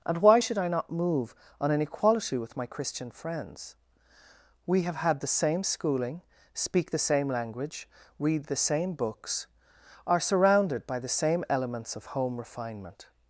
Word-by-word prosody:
And 170 - -1
why 215 +4 +10
should 235 -2 +1
I 180 -2 0
not 170 -1 -2
move 165 -8 -1 0.3
on 145 +1 +1
an 150 0 +3
equality 205 - +2
with 115 +3 -9
my 125 -1 -4
Christian 125 -2 -6
friends? 165 +2 -9 0.9
We 185 +1 +3
have 175 -2 -4
had 160 -4 +1
the 140 - -5
same 165 +6 +2
schooling, 145 -3 -1 0.3
speak 180 -3 0
the 160 - -1
same 145 -2 +2
language, 125 +4 -5 0.3
read 150 0 0
the 140 - -3
same 165 +7 +1
books, 110 -7 -4 0.6
are 175 0 +4
surrounded 195 +4 +4
by 125 -2 -4
the 130 - -8
same 160 +6 +2
elements 120 -5 -2
of 105 - -12
home 130 -2 -3
refinement. 115 -6 -11
150 Hz, 160 wpm, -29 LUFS, 125-175 Hz, 0.9 s, why